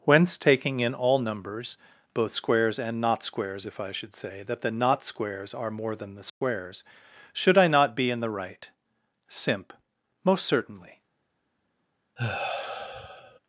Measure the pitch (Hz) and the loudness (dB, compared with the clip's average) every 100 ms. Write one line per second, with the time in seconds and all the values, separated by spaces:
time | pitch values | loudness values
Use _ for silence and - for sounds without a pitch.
0 | - 151 175 - 156 135 143 131 120 131 | 8 6 6 4 4 4 2 -2 -2 0
1 | 127 135 113 104 98 107 120 - - _ | 2 2 0 -6 -8 -10 -10 -12 -18 _
2 | _ - 110 - - 113 113 107 117 113 | _ -2 -2 -2 0 2 2 0 -6 -2
3 | 117 110 - - 98 98 101 - 98 98 | 0 0 -4 -6 -6 -6 -10 -8 -10 -10
4 | 107 - 101 98 98 120 117 113 123 135 | -12 -12 -12 -12 -8 -4 -4 0 2 2
5 | - - 104 98 98 131 113 107 110 107 | -2 -6 -6 -6 -10 -8 -8 -6 -6 -6
6 | 104 101 98 _ 131 107 90 92 - - | -10 -12 -16 _ -4 -4 -8 -14 -18 -20
7 | - - - - 185 185 175 147 139 113 | -20 -20 -14 0 6 6 6 6 4 2
8 | 127 120 117 101 92 - - _ _ _ | -2 0 -4 -6 -8 -12 -20 _ _ _
9 | _ _ _ - - 104 - - _ _ | _ _ _ -2 0 -2 -6 -20 _ _
10 | _ _ 180 190 - 135 107 101 87 - | _ _ 2 2 2 0 0 -16 -20 -20
11 | _ _ _ _ _ _ _ _ _ _ | _ _ _ _ _ _ _ _ _ _
12 | _ - 117 - - - - - - - | _ -8 -6 -4 -6 -8 -8 -12 -12 -14
13 | - - - - | -18 -20 -20 -20